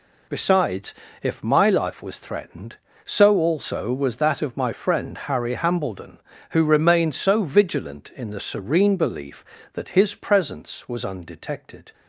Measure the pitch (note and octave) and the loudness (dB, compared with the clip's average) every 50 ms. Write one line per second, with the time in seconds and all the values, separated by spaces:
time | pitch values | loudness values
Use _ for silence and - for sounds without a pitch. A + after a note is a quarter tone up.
0 | _ _ _ _ _ _ D3 B2+ - - F#3+ F#3+ F3 A#2 F#2 G2 - - - - | _ _ _ _ _ _ -6 -4 2 2 4 4 4 0 -2 -6 -8 -10 -18 -18
1 | - - - - - B2+ - - - A2 C3 D#3 G3 G#3+ G3+ D3 G2 F2+ - - | -20 -20 -20 -4 -4 -4 -4 -4 -2 2 4 4 4 4 4 2 0 -2 -6 -8
2 | - G2 - - - - G#2+ E2 - - - E2 F#2 A#2 - _ _ _ _ _ | -12 -10 -10 -12 -10 -8 -8 -8 -8 -10 -14 -14 -14 -14 -14 _ _ _ _ _
3 | _ - - - G#3 G#3 G#3+ F#3 D#3+ E3+ D#3+ C#3+ - - - E2 F2+ A2 B2+ C3+ | _ -8 4 6 6 6 6 4 2 0 0 -2 -4 -6 -4 -4 -2 -2 -2 0
4 | C#3 C3 G#2+ - D3+ D#3 C#3+ - D#3 C3 - C#3+ C3 A#2+ A2 - - F#3+ F3 C3 | 0 -2 0 0 0 0 0 0 -4 -6 -2 -2 -2 -2 -4 -2 -2 0 0 0
5 | F2 - - - - - C#3 B2 A#2+ A#2+ B2 - - F3 F3+ F3 D#3 B2 G2 - | -2 -6 -10 -10 -6 -4 -2 -2 -2 -2 -4 -2 0 0 0 0 -2 -4 -6 -8
6 | - - - _ _ _ - - - _ - D#3+ D#3+ D3+ D#3 D3+ D#3 E3+ F3 E3+ | -14 -16 -18 _ _ _ -20 -20 -20 _ 0 0 4 4 4 4 6 4 4 4
7 | E3 D#3+ C#3+ - - G3 G#3 A3+ G3 C#3+ C3+ G3 F3+ E3 - C3+ E2+ D2 C#2+ D2 | 2 0 -2 0 2 2 2 2 0 4 4 4 4 4 -2 -4 -4 -6 -10 -12
8 | _ - - - B2 G#2 G#2 G2 - - - A2+ F#2 G#2 D3 F3+ G3+ G3+ G3+ E3 | _ -16 -10 -8 -8 -6 -6 -8 -8 -6 -8 -8 -4 0 2 4 4 4 4 2
9 | E3 A#2+ F2+ D2+ C#2+ C#2 - - _ - - - - - _ - - - - F3+ | 0 -2 -2 -6 -10 -10 -14 -18 _ -20 -20 -20 -20 -12 _ -10 -10 0 2 2
10 | G#3+ G3 - _ - - G#3 G3 E3 B2+ F#2 D2+ D2+ - - - - - B2 A#2 | 2 2 -2 _ 0 2 2 2 2 0 -8 -12 -12 -14 -16 -14 -8 -8 -6 -4
11 | A2+ G2+ F#2+ F#2 F2 E2 E2+ E2 - - D3 C3+ _ - - D#2 E2 - _ _ | -4 -6 -6 -6 -10 -12 -14 -12 -8 -8 -8 -8 _ -18 -20 -20 -20 -20 _ _
12 | _ | _